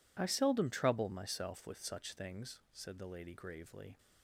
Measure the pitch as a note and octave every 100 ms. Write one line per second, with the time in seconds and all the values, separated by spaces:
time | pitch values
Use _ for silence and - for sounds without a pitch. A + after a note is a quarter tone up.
0 | _ - F#3 - C4+ B3 D3+ - C3 A#2
1 | G2+ F#2 G2 - F2+ F2+ - - - G2
2 | - - F#2+ F#2 B2+ - _ - - F#2+
3 | F#2 F2+ F2 F2 F#2+ E2 E2+ G2+ G2+ G#2
4 | - -